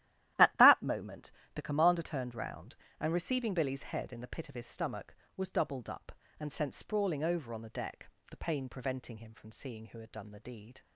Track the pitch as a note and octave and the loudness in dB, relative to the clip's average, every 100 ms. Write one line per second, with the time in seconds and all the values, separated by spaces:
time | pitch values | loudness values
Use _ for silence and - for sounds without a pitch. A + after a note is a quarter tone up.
0 | _ _ _ - F#3 - C4 - - G#2+ | _ _ _ 6 6 10 8 8 2 -2
1 | G2 - - - - - - D3 E3+ E3+ | -4 -10 -12 -16 -8 -8 -2 4 6 4
2 | - C#3+ B2 A2+ A2 E2 G2 - - _ | -2 -4 -4 -4 -6 -6 -14 -18 -20 _
3 | D#3+ F3 - B3+ A#3+ F3 C#3 C3+ - D3+ | 0 0 2 0 0 0 0 -2 -4 -4
4 | A2+ A#2+ B2 - - B2 - - D#3 G#2+ | -4 -8 -6 -6 -6 -6 -4 -2 -2 -4
5 | - - _ - F#3+ F3+ D#3 C3+ A#2 F2+ | -10 -20 _ -6 -2 0 0 -2 -6 -10
6 | - - _ - D3+ - D3 - - G#3+ | -10 -18 _ -8 0 0 2 0 0 0
7 | G3+ C#3+ D#3+ F3 B2 A2+ A2+ - G#2 - | 0 0 0 0 -2 -8 -6 -6 -6 -8
8 | - _ - - - D3 C3 C3 C3 C3 | -20 _ -18 -8 -2 -2 -2 -4 -4 -4
9 | - G#2+ A2+ A2+ - - C3+ A2 A2 A#2 | -6 -10 -12 -14 -10 -8 -6 -8 -10 -12
10 | A2+ A2 G#2 G#2 B2+ A#2 G#2 C3 _ | -10 -10 -10 -10 -10 -10 -12 -18 _